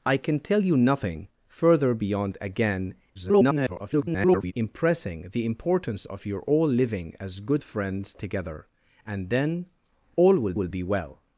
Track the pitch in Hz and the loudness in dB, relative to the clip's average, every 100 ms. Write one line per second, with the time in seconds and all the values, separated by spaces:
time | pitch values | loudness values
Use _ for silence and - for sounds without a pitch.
0 | 131 135 - 151 - 208 185 143 123 139 | 0 -2 0 -2 0 0 4 4 4 2
1 | 98 80 87 _ _ - 165 165 135 113 | -2 -6 -12 _ _ 0 4 4 4 0
2 | 101 101 101 - 101 98 110 95 92 - | -2 -2 -2 -6 -8 0 0 0 -4 -10
3 | _ 95 90 202 135 147 131 - 101 151 | _ -14 2 4 6 2 -2 -6 -2 -2
4 | 170 170 185 180 - - 110 - 165 165 | 0 2 4 4 0 -4 -6 0 0 0
5 | 98 82 90 120 113 113 170 180 160 101 | -4 -8 -6 -4 -2 -2 0 0 0 -8
6 | - - 101 98 - 151 160 120 127 101 | -8 -10 -6 -6 0 2 2 2 0 -2
7 | 82 - 98 92 104 147 - 107 98 98 | -8 -10 -10 -10 -2 -2 -2 -4 -4 -4
8 | 98 - 98 98 85 76 - _ _ _ | -8 -10 -6 -6 -6 -12 -16 _ _ _
9 | - 98 92 123 151 170 175 _ _ _ | -10 -8 -2 0 0 -2 -8 _ _ _
10 | _ - 185 190 104 92 90 92 90 101 | _ 4 4 4 2 -2 -2 -4 -2 -2
11 | 73 64 _ | -2 -16 _